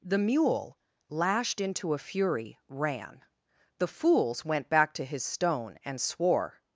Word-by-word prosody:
The 190 Hz, +2 st, +1 dB
mule, 240 Hz, +10 st, +2 dB, 0.3 s
lashed 195 Hz, +8 st, +1 dB
into 190 Hz, -4 st, -1 dB
a -, -, -1 dB
fury, 170 Hz, -, -2 dB
ran; 135 Hz, -7 st, -5 dB, 0.5 s
The 180 Hz, -, +1 dB
fools 175 Hz, -, +2 dB
went 155 Hz, -3 st, -2 dB
back 155 Hz, -1 st, +5 dB
to -, -, -4 dB
his 135 Hz, -1 st, -5 dB
stone 135 Hz, -, -1 dB
and 135 Hz, -3 st, -5 dB
swore. 175 Hz, +6 st, +1 dB
160 Hz, 140 wpm, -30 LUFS, 140-195 Hz, 0.5 s, back